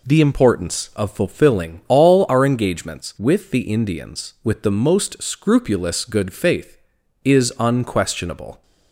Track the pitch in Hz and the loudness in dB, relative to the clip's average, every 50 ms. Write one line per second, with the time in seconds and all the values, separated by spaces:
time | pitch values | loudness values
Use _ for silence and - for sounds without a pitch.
0 | _ 123 147 160 151 143 - - 135 120 92 78 90 80 - - - - _ - | _ 2 2 4 4 2 2 4 4 4 4 2 -4 -8 -8 -10 -10 -12 _ -6
1 | 107 92 - - 101 92 - - 147 147 117 95 85 82 85 90 _ _ 123 139 | -6 -6 -2 -4 -4 -4 0 4 4 4 4 2 -4 -6 -12 -20 _ _ 4 4
2 | 160 175 185 190 196 - 135 127 135 139 139 113 107 95 87 82 - 82 76 - | 6 6 6 4 2 2 2 2 2 2 2 0 0 -2 -2 -4 -10 -14 -14 -14
3 | - - - - 98 127 175 214 - - - 127 - - 107 110 117 101 87 71 | -16 -18 -12 -4 0 0 0 0 -2 -4 -4 -4 -4 -2 -4 -2 -2 -4 -6 -8
4 | 64 53 - - - - _ _ _ 117 104 - - 107 101 101 117 151 180 208 | -10 -14 -14 -16 -16 -16 _ _ _ -4 -4 -2 -2 -2 -2 0 0 0 0 0
5 | - - - - - - - _ - - - 156 - - 104 87 87 85 85 - | -2 -6 -10 -12 -12 -12 -12 _ -2 0 0 0 2 -2 -4 -4 -4 -6 -6 -6
6 | - - - 104 95 92 - - - 175 135 78 - - _ _ _ _ _ _ | -10 -4 -4 -4 -4 -4 -8 -4 -2 -2 -2 -2 -6 -14 _ _ _ _ _ _
7 | _ _ _ _ _ 131 139 135 123 120 - - 120 120 120 123 120 - - 110 | _ _ _ _ _ 2 2 4 2 0 -4 -2 -2 0 0 -2 -4 -2 -2 -2
8 | 95 - - - 87 85 71 - - 55 - _ _ _ _ _ _ _ | -2 -2 -6 -8 -10 -10 -10 -12 -16 -18 -18 _ _ _ _ _ _ _